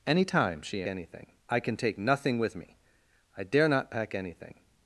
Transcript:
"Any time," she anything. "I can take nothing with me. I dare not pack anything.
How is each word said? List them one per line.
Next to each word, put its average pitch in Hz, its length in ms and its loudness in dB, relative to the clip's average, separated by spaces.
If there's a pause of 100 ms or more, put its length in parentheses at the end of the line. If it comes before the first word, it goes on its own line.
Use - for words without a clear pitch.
"Any 175 180 4
time," 101 360 2
she 95 260 -6
anything. 90 460 -8 (160)
"I 120 120 2
can 113 160 -2
take 104 220 -2
nothing 123 400 2
with 113 160 0
me. - 240 -14 (580)
I 98 80 -8
dare 147 240 4
not 135 220 0
pack 110 240 -6
anything. 95 460 -10 (240)